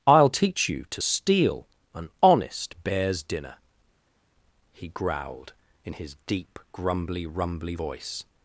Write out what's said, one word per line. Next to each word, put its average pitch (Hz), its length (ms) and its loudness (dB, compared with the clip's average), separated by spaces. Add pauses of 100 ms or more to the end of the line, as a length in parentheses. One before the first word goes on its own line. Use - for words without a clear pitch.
"I'll 143 220 10
teach - 380 0
you 69 220 -6
to - 120 -10
steal 151 640 0 (260)
an 82 160 -12 (140)
honest - 600 4
Bear's 95 400 0
dinner!" 71 340 -8 (1120)
he - 160 -14
growled 71 680 -6 (320)
in 82 100 -10
his 76 200 -12 (140)
deep 92 320 -6 (100)
grumbly, 87 560 -4
rumbly 87 480 -4
voice. 78 540 -8 (180)